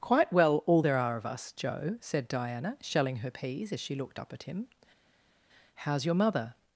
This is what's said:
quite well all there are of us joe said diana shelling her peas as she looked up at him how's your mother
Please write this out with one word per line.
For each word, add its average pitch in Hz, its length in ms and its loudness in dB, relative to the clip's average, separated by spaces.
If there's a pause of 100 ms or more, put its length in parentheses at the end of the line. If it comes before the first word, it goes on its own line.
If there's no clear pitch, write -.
quite - 320 2
well 156 320 6
all 170 160 6
there 147 160 4
are 120 220 0
of 110 80 -8
us - 260 -8
joe 151 480 -4
said 135 300 -4
diana 120 500 -4
shelling 131 380 0
her 113 140 -6
peas 139 420 -8
as - 80 -6
she - 160 -8
looked - 240 -8
up - 160 -12
at - 100 -16
him 185 240 -8 (1080)
how's 143 280 -2
your 170 100 2
mother 170 420 0 (200)